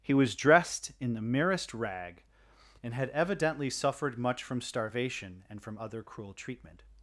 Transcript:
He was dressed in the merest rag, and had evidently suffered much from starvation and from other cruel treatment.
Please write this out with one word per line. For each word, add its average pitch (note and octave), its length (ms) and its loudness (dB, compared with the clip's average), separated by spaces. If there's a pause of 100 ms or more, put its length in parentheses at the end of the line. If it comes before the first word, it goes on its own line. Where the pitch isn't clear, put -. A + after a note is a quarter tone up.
He - 120 2
was C3+ 220 6
dressed - 640 4
in B2 140 -2
the A2 80 -4
merest D3 520 0
rag, F#2 500 -6 (600)
and A#2 100 -6
had B2+ 160 -2
evidently D#3 600 0
suffered C3+ 480 0
much B2 260 -2
from B2+ 180 -4
starvation A2 880 -4
and G#2 120 -12
from G#2+ 180 -10
other A2 240 -8
cruel G2+ 300 -14
treatment. F2 500 -14 (200)